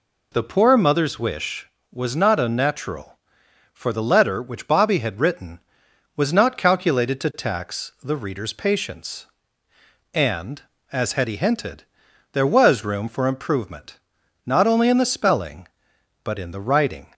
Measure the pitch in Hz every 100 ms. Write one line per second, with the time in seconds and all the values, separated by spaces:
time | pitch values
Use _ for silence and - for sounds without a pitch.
0 | _ _ _ 120 113 - 233 262 160 147
1 | 151 - 113 78 - - - _ _ 123
2 | 123 139 202 202 120 117 143 - - 76
3 | - _ _ _ _ _ _ _ 127 110
4 | 110 147 110 95 131 117 - 160 208 180
5 | 110 101 160 175 85 85 _ _ _ _
6 | _ - 143 180 247 - 185 185 175 127
7 | 120 131 156 - - 90 - - - _
8 | 127 147 101 95 107 - 202 202 - 80
9 | - - - _ _ _ _ _ _ _
10 | _ 160 135 87 92 147 _ _ _ 135
11 | 120 - 117 101 190 233 98 80 _ _
12 | _ _ _ 139 139 226 233 120 104 101
13 | 110 - 131 135 - 143 98 78 - -
14 | _ _ _ _ - 139 220 226 240 247
15 | 254 - 202 131 80 78 92 _ _ _
16 | _ _ - 104 87 95 104 143 143 78
17 | -